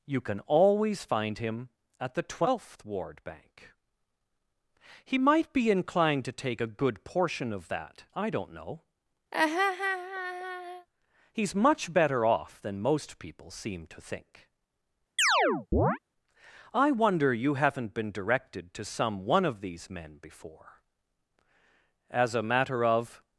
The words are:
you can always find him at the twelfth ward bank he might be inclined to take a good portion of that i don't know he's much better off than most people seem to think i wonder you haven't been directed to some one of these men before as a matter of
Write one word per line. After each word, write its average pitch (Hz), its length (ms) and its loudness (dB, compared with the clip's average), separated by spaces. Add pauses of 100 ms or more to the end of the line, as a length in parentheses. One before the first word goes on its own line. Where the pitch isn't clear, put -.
you 135 160 -2
can 101 200 -6
always 202 640 4
find 107 320 -2
him 117 320 -6 (300)
at 127 160 -6
the 170 80 -2
twelfth - 640 -2
ward 87 380 -8
bank - 500 -18 (1300)
he 262 120 -2
might 294 360 4
be 233 160 2
inclined 165 560 2
to 139 60 -4
take 120 300 -4
a 120 60 0
good 113 380 -2
portion 156 480 -2
of 95 160 -8
that 82 460 -8
i 208 160 -4
don't 101 220 -6
know 85 300 -12 (2500)
he's - 220 -4
much 202 380 2
better 143 320 4
off 104 380 0
than 98 180 -6
most 139 380 -2
people - 320 -16
seem 90 380 -10
to - 120 -20
think - 480 -14 (2250)
i 277 180 4
wonder 185 420 4
you 127 200 0
haven't 131 400 0
been 107 180 -4
directed 98 640 -2
to 107 120 -10
some 104 400 -4
one 175 200 4
of 117 160 -4
these 87 300 -10
men 78 260 -12
before - 640 -20 (1300)
as 120 240 0
a 117 80 0
matter 123 420 0
of 117 400 0 (160)